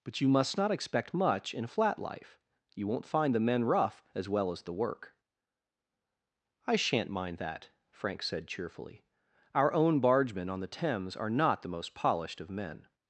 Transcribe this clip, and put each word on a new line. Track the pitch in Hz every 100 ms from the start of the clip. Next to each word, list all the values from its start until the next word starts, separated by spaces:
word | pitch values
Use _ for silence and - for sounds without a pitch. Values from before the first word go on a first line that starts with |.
But | - -
you | 135
must | 135 131 -
not | 208
expect | 185 - 123 -
much | 175 180 98 -
in | - 117
flat | - 220 -
life, | - - - - _ _ _
you | - 101
won't | 113
find | - 156 151
the | 117
men | 113 123
rough | 117 185 113 - _
as | 101 95
well | 101 95
as | 87
the | -
work." | 87 - - - _ _ _ _ _ _ _ _ _ _ _ _ _ _ _ -
"I | 226
shan't | - 123 85
mind | 95 90 87
that," | 82 80 - _ _
Frank | - 101 87
said | - 85 80
cheerfully; | - 87 - - - _ _ _ _ _
"our | 143 143
own | 139 160 151
bargemen | 123 131 131 95 90
on | 95
the | 92
Thames | - 165 110 92 -
are | 107
not | 120 156 107
the | 90
most | 85 -
polished | - 143 90 82 -
of | 80
men." | 95 92 - - _